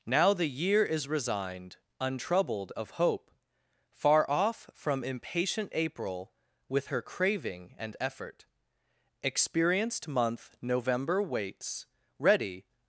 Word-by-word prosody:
Now 155 - +6
the 175 -4 +1
year 185 +10 +3
is 155 -7 -1
resigned, 100 -11 -3 0.2
untroubled 130 - 0
of - - -7
hope, - - +1 0.6
far 150 0 +5
off 200 +10 +1
from 140 -4 -2
impatient 170 - -2
April 95 - -3 0.3
with 135 +1 0
her 125 -5 -2
craving 180 - -2
and 110 -1 -8
effort. 130 0 -6 0.8
Experienced 180 +2 +2
month, 120 -4 -1
November 125 +8 +1
waits 105 - -4 0.3
ready 95 0 +3
135 Hz, 105 wpm, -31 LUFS, 115-175 Hz, 0.8 s, Now